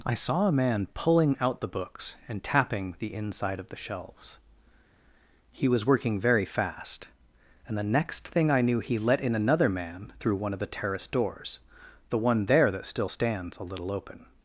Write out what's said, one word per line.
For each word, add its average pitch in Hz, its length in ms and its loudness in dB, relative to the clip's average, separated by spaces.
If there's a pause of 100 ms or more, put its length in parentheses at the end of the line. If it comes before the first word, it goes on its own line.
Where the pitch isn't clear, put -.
"I 120 120 0
saw 170 320 0
a 190 40 4
man 127 440 2
pulling 165 440 4
out 127 220 0
the 110 60 -4
books - 480 -8 (120)
and 107 160 -8
tapping 101 580 0
the 107 140 -6
inside 101 460 -4
of 95 80 -12
the - 100 -12
shelves. - 640 -10 (1120)
He - 160 -2
was 117 180 2
working 117 340 2
very 110 260 4
fast. - 640 -6 (580)
And 110 100 -4
the 104 60 -2
next 123 440 -2
thing 160 220 2
I 131 120 4
knew 120 180 2
he 113 180 -2
let 123 220 2
in 117 160 0
another 127 340 4
man 87 480 -6
through 107 180 2
one 101 180 -2
of 92 60 -6
the 101 60 0
terrace - 400 -4
doors, - 540 -2 (500)
the 120 80 0
one 110 280 2
there 131 260 6
that 95 140 -6
still 101 240 -2
stands 95 500 -2
a 104 60 -8
little 90 280 -6
open." - 340 -8 (180)